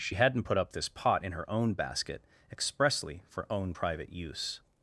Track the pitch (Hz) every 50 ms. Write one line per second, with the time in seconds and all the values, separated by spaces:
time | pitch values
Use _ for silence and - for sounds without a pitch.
0 | - - 104 87 120 135 131 120 104 - 110 95 90 - - 85 - - _ -
1 | - 127 101 78 82 95 82 80 82 - 104 113 117 113 95 - 73 64 58 -
2 | - - 71 - _ _ _ _ _ _ - - - - - - 139 143 - -
3 | - 80 71 - - _ - - - - 110 101 95 92 85 - - 87 80 78
4 | 78 - - 87 85 76 65 - - - - - _ _ _ _